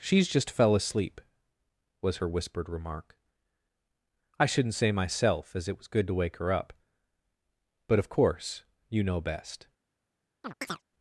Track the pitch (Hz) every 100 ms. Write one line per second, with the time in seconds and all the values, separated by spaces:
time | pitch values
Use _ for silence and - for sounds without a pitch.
0 | - 190 180 143 - - 113 104 - 110
1 | 92 - _ _ _ _ _ _ _ _
2 | - - 87 87 - 87 82 85 80 78
3 | - _ _ _ _ _ _ _ _ _
4 | _ _ _ _ 147 - 120 - 110 101
5 | 90 - 113 82 - 92 87 95 - 113
6 | 95 92 85 - 87 95 - - _ _
7 | _ _ _ _ _ _ _ _ - 104
8 | - - 117 - - - _ _ _ 110
9 | 98 90 80 76 - - - _ _ _
10 | _ _ _ _ - - 285 170 _ _